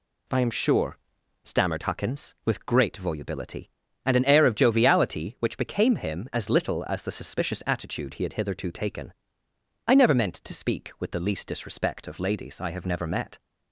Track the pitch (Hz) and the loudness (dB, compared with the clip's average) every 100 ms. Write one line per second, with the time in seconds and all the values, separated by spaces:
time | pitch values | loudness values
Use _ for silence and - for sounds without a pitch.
0 | _ _ _ 131 123 - - 120 69 - | _ _ _ 0 2 0 2 2 2 -6
1 | _ _ _ _ - - 92 78 - - | _ _ _ _ -2 0 0 0 -2 -2
2 | 104 139 - - - 110 - 120 120 - | -2 -2 -4 -4 -2 -2 2 4 4 0
3 | 90 78 69 73 64 69 - _ _ _ | -4 -4 -6 -6 -6 -10 -12 _ _ _
4 | - 123 135 147 139 110 123 113 120 180 | 0 2 6 6 6 4 4 6 4 4
5 | 131 80 85 - 117 - 135 - 247 185 | 2 -2 -6 -4 -4 -2 -4 2 2 2
6 | 82 78 127 120 107 123 - 85 - 95 | -2 -6 -4 -4 2 0 2 -4 -2 -6
7 | - - - - - - - 135 - - | -4 -4 -4 -2 -2 -4 -4 -4 -6 -6
8 | 69 - 87 - 101 92 90 - 107 - | -8 -4 -4 -2 -4 -4 -6 -4 -6 -6
9 | 67 - _ _ _ _ _ _ - 269 | -12 -16 _ _ _ _ _ _ 4 6
10 | 233 131 101 - - - - 95 - - | 8 6 2 -4 -10 -4 -2 -2 -6 -8
11 | 95 90 92 101 - 82 - - 90 - | -4 -2 -2 -2 -4 -6 -6 -2 -4 -4
12 | - 80 92 107 65 - 92 87 87 87 | -12 -4 -2 -2 -4 -6 -4 -4 -2 -2
13 | 82 101 - - _ _ _ | -2 -2 -4 -14 _ _ _